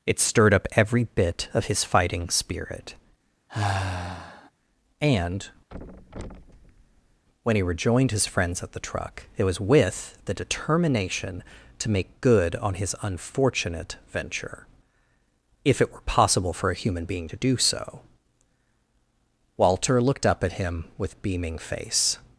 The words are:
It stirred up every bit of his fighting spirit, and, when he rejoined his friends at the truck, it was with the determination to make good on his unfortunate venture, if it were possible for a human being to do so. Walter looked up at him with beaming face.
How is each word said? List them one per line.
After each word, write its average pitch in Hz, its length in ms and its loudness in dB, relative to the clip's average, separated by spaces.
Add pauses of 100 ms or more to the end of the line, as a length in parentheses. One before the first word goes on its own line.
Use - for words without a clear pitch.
It 107 120 0
stirred 107 340 6
up 95 180 2
every 117 320 2
bit - 500 -2
of 110 120 0
his - 180 -2
fighting 87 460 0
spirit, - 680 -6 (2000)
and, 98 480 0 (1900)
when 113 140 2
he 101 60 4
rejoined 117 500 2
his 104 140 0
friends 87 360 -2
at - 100 -14
the - 80 -10
truck, - 460 -8 (100)
it 110 80 0
was 95 160 0
with 104 640 2
the 104 100 -4
determination 120 1080 -2 (360)
to - 100 -4
make 98 320 0
good 98 340 6
on 101 180 -2
his 92 280 -4
unfortunate 92 960 -4 (140)
venture, - 560 -8 (1000)
if 131 160 4
it 113 100 2
were - 100 -18
possible 98 520 2
for - 160 0
a 90 80 -2
human 87 260 -4
being 85 240 -6
to 78 100 -10
do 127 220 0
so. - 440 -2 (1600)
Walter 101 420 4
looked 127 260 0
up 98 180 2
at 92 100 -2
him 85 320 -6 (120)
with - 260 -6
beaming 87 340 -4
face. - 640 -4 (200)